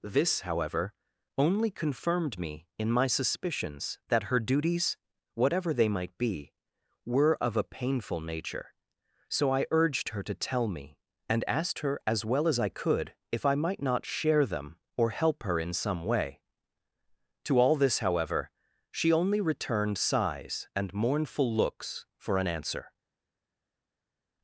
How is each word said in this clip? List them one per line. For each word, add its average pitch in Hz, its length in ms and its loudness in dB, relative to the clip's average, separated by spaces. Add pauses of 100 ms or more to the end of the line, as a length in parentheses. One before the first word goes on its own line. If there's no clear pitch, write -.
This, - 400 0
however, 85 520 -2 (440)
only 196 320 2
confirmed 160 720 -2
me 78 280 -6 (120)
in 110 120 0
my 123 160 2
suspicions - 920 -4 (100)
that 110 200 0
her 127 100 2
duties, 143 580 0 (360)
whatever 156 400 2
they 120 140 6
might 92 300 -2
be, 87 340 -2 (540)
were 143 360 4
of 110 140 0
a 110 80 4
painful 123 560 -2
nature; 80 540 -6 (560)
so 139 220 0
I 135 180 0
urged 160 400 0
her 104 140 -6
to 104 100 -4
tell 123 340 -2
me, 73 300 -6 (320)
and 117 180 0
asked 147 320 -4
her 139 280 -2
as 110 180 0
well 135 220 2
as 135 100 2
I 110 120 0
could 101 440 -2 (180)
if 113 140 -4
I 139 80 4
might 160 280 -2
not 131 240 0
share 151 400 2
them 78 320 -6 (200)
or 117 140 2
help 160 320 0
her 90 160 2
in 82 120 -2
some 87 340 -2
way. 90 360 -2 (1040)
To 127 140 4
all 131 160 6
this, 135 240 2
however, 82 500 0 (420)
she - 200 0
only 185 280 2
returned 110 580 0
sighs 80 800 -2
and 98 180 -2
mournful 127 640 0
looks - 520 -2 (100)
for 98 220 -2
an 95 80 0
answer. 80 440 -6 (1500)